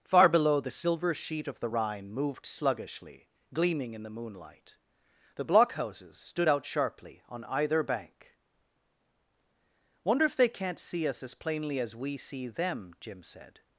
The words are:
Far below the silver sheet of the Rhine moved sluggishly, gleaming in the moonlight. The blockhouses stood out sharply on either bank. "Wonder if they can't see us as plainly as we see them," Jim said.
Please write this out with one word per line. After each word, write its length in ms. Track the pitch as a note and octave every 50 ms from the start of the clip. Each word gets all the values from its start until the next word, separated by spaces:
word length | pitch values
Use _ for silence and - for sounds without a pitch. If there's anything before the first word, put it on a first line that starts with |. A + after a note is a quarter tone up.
| _
Far 240 | - F#3 F3+ F#3
below 320 | E3 D#3 E3 D3+ D3+ D3 C#3+
the 120 | B2+ C3
silver 420 | - - - E3+ E3+ D#3 E3+ F3 D3+
sheet 340 | - - - D#3+ D#3 C#3+
of 120 | C#3+ A#2+ -
the 100 | A#2+
Rhine 440 | A2+ A2+ A#2 A2 G#2+ G#2+ G2+ G2 G2
moved 340 | G#2+ B2 D3 D3 C3 - -
sluggishly, 840 | - - - D3 C#3 B2+ A2 G2+ F2+ - - F2+ D#2 C#2 C2+ _ _ _ _ _ _ B2+
gleaming 400 | D#3+ F3 F3+ E3 D3 C3 A#2 A2+
in 100 | A2 G#2+
the 60 | A2
moonlight. 680 | G#2+ A2+ A#2 A2+ G2+ F2+ E2 D2+ D#2 _ _ - - _ _ _ _ _ _ _ _ _ _ _ _
The 100 | - C3+
blockhouses 720 | A#2+ E3+ G#3+ A#3 A3+ - D#3+ B2+ G#2+ G2 - F#2+ E2 -
stood 340 | - - - - F3 F3
out 180 | D#3+ C#3+ C#3+ C3+
sharply 580 | - - D3+ C#3 A2+ - - G2 E2+ - - _
on 160 | - A#2+ A#2 A2+
either 380 | A2 C3 C#3+ D3+ C#3 D#3 D#3+ C#3+
bank. 540 | B2 B2+ G#2+ F2 - _ _ - - _ _ _ _ _ _ _ _ _ _ _ _ _ _ _ _ _ _ _ _ _ _ _ _ _ _ _ _ _ _ _ _ _ _ _
"Wonder 220 | F3+ A#3 C4+ D#4
if 100 | D4+ -
they 120 | - B3+ A#3
can't 300 | - - F#3+ F#3 F3 -
see 280 | - - - E3+ D#3
us 160 | C#3+ B2 - C3+
as 120 | B2 -
plainly 440 | _ - D#3+ D#3+ D#3 D3+ D3 C#3+ C3+
as 160 | A#2+ G#2+ G2+
we 220 | A#2 C3 C#3+ C#3+
see 300 | C3+ - - - C3 B2+
them," 460 | A#2+ A2 - F3 F#3 D#3+ A#2+ F#2+ F2+ F2 _
Jim 240 | - A2+ G2 F#2 F2+
said. 380 | - - F2+ - - _ - _ _ _